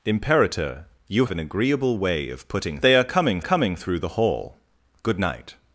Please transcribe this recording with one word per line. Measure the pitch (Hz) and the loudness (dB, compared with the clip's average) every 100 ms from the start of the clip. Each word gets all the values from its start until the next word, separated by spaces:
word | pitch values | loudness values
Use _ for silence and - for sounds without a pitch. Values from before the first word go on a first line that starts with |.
"Imperator, | 107 107 139 156 101 - 73 67 - _ _ | 0 -2 2 4 4 0 -6 -6 -16 _ _
you | 101 127 | 0 0
an | 85 | -2
agreeable | 78 95 131 143 127 110 | -4 -2 0 0 0 0
way | 92 82 65 | 0 -2 -4
of | 64 - | -10 -6
putting | 98 87 71 | -6 -4 2
they | 131 131 | 4 4
are | |
coming | 127 185 156 90 | 4 2 2 0
coming | - 180 113 | 0 0 0
through | 85 - 85 | -2 -2 -2
the | 82 | -2
hall. | - 110 62 50 - _ _ _ _ | 0 0 0 -8 -18 _ _ _ _
Good | - 92 | -4 -2
night." | 90 58 - - _ | -2 -4 -14 -20 _